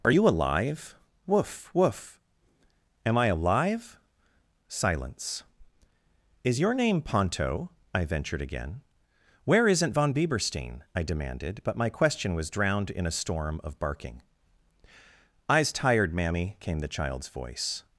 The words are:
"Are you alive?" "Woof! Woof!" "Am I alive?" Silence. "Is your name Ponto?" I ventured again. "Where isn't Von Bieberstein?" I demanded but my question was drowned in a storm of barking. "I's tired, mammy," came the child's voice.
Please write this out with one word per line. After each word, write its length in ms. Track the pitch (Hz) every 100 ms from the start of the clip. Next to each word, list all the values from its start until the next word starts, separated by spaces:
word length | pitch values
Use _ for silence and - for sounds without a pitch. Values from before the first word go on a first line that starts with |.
"Are 60 | -
you 200 | 156 214
alive?" 640 | 82 69 76 123 156 - - _ _ -
"Woof! 420 | 202 - - -
Woof!" 460 | 170 175 - - - _ _ _ _ _ _ _ _
"Am 120 | 113 120
I 100 | 117
alive?" 720 | 82 85 110 180 226 233 - _ _ _ _ _ _ _
Silence. 760 | - 101 78 65 - - - - _ - _ _ _ _ _ _ _
"Is 160 | 127 120
your 160 | 185
name 260 | 262 233 180
Ponto?" 720 | - 104 95 - 67 85 180 _ _
I 100 | 95
ventured 360 | 80 78 71 76
again. 400 | 67 64 65 117 _ _ _ _ _ _
"Where 240 | - 202 233
isn't 260 | 175 165
Von 200 | 147 147
Bieberstein?" 680 | 135 165 113 - 78 60 60 -
I 80 | -
demanded 600 | 80 78 67 64 71 101
but 140 | - 104
my 120 | 117
question 460 | - 156 - 101
was 160 | 85 76
drowned 400 | 101 101 101 98
in 160 | - 85
a 40 |
storm 480 | - - 82 78 80
of 160 | 80 71
barking. 420 | 76 73 - 60 _ _ _ _ _ _ - - - - _ _ -
"I's 240 | 151 151
tired, 420 | - 135 117 95
mammy," 440 | 85 85 87 87 -
came 200 | - 78
the 100 | 76
child's 400 | - 71 65 -
voice. 560 | 67 62 58 - - _